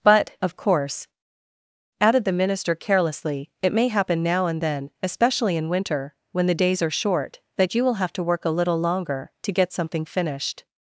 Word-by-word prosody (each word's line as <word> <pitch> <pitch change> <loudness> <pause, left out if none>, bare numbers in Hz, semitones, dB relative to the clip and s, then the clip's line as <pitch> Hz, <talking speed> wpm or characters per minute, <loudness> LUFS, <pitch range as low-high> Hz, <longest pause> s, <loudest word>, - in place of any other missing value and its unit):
'But, 210 0 +6
of 185 -2 -1
course,' 150 -10 0 0.9
added 225 +3 +5
the 190 - +1
minister 185 -1 +1
carelessly, 160 -6 0
'it 185 - +3
may 235 +3 +3
happen 190 -6 +1
now 180 +2 +2
and 165 -1 -2
then, 145 -3 -3
especially 215 -1 +2
in 160 0 -3
winter, 150 -6 -2 0.2
when 180 0 +1
the 180 - +3
days 185 +1 +2
are 165 -1 +1
short, 175 -5 -1 0.2
that 190 +1 +2
you 240 - +3
will 255 -2 +3
have 185 -4 -2
to 180 - -3
work 175 0 -1
a 165 - +2
little 175 0 +1
longer, 170 -5 -2
to 200 - -2
get 185 -1 +2
something 165 -2 -3
finished. 155 -5 -3
180 Hz, 190 wpm, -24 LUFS, 160-190 Hz, 0.9 s, But